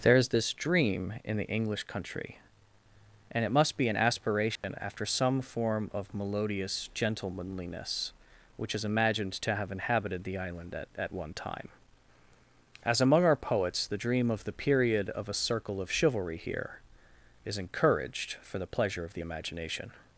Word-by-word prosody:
There 120 - +9
is 130 -1 +6
this 115 -4 +3
dream 105 - +2
in 110 0 -2
the 100 - -2
English 105 0 -1
country; - - -8 0.9
and 115 -1 +1
it 105 - -2
must 150 +4 +5
be 130 - +3
an 110 -3 0
aspiration 110 -2 +2
after 100 +1 -5
some 130 +4 +3
form 110 -4 -2
of 100 -1 -5
melodious 100 -2 -2
gentlemanliness 95 -5 -3 0.5
which - - -4
is 105 - -2
imagined 105 -2 +2
to 110 +3 0
have 100 -2 -4
inhabited 100 -2 -1
the 95 0 -5
island 85 -1 -8
at - - -7
at - - -4
one - - -7
time; - - -8 1.2
as 120 0 +4
among 145 +6 +7
our 160 -4 +8
poets 90 -8 0
the 105 -1 -5
dream 120 0 +3
of 110 - -3
the 105 - -8
period 120 -8 +3
of 105 -1 -6
a 100 - -2
circle 105 -4 0
of 95 - -5
chivalry 95 - +2
here - - -6 0.6
is 100 - -3
encouraged 90 -2 +1
for - - -8
the - - -7
pleasure 85 - 0
of 85 - -14
the 85 - -6
imagination. 85 0 -6
105 Hz, 165 wpm, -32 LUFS, 95-115 Hz, 1.2 s, There